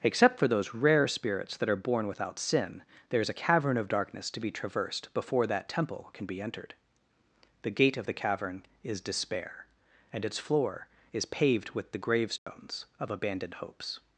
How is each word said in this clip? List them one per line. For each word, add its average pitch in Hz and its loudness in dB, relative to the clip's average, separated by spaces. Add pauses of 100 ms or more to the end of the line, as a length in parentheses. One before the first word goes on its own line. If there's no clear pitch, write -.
Except 247 6
for 139 4
those 104 2
rare 143 6
spirits - -2
that 110 0
are 104 4
born 110 0
without 92 -6
sin, 95 -2 (260)
there 117 2
is 107 0
a 104 -4
cavern 143 2
of 104 -2
darkness 101 -2
to 110 -8
be 110 -4
traversed - -6
before 123 0
that 104 -2
temple - -4
can - -8
be 92 -6
entered. - -8 (880)
The 110 -2
gate 135 4
of 107 -4
the - -2
cavern 95 -2 (200)
is 104 -4
despair, - -6 (460)
and 107 -4
its 107 -4
floor 127 -2 (260)
is 107 -2
paved 127 2
with - -4
the 101 -4
gravestones - -2 (120)
of 113 -4
abandoned 95 -4
hopes. - -10 (180)